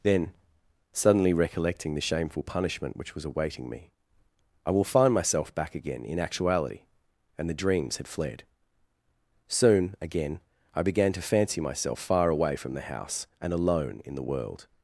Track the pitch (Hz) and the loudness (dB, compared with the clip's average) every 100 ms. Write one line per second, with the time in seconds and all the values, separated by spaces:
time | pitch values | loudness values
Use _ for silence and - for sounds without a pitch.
0 | 104 98 82 - _ _ _ _ _ - | 4 2 0 -8 _ _ _ _ _ 2
1 | 107 104 92 85 82 - 82 87 78 73 | 4 6 6 4 2 2 -2 -2 -4 -4
2 | - 82 80 78 - 90 90 - 71 - | -2 -2 -2 -4 -4 -2 -2 -4 -8 -8
3 | - 73 73 69 78 - 62 58 - _ | -12 -8 -6 -4 -4 -6 -10 -12 -14 _
4 | _ _ _ _ _ _ - 95 98 131 | _ _ _ _ _ _ 0 2 4 4
5 | 131 107 - 80 73 - 76 76 73 62 | 4 4 0 -2 -2 -6 -6 -6 -8 -8
6 | 58 87 85 - 90 90 67 50 _ _ | -4 -4 -4 0 2 2 0 -8 _ _
7 | _ _ _ - 82 78 95 92 65 - | _ _ _ -8 -6 -2 2 2 0 -8
8 | 64 - 73 - - _ _ _ _ _ | -8 -6 -6 -6 -18 _ _ _ _ _
9 | _ _ _ _ _ - 120 101 90 101 | _ _ _ _ _ 4 6 6 4 -4
10 | 82 87 73 78 _ _ _ 80 90 95 | -6 -4 -4 -6 _ _ _ -2 0 4
11 | 98 95 - 107 104 - 73 67 67 62 | 2 0 0 2 2 -2 -4 -4 -4 -4
12 | - 92 85 78 78 69 - 67 - 62 | 0 2 4 2 0 0 -6 -8 -8 -10
13 | 50 - - _ 87 85 87 85 65 52 | -8 -10 -10 _ -4 0 2 2 -2 -8
14 | - 69 65 67 55 50 - _ | -10 -8 -4 -4 -6 -10 -18 _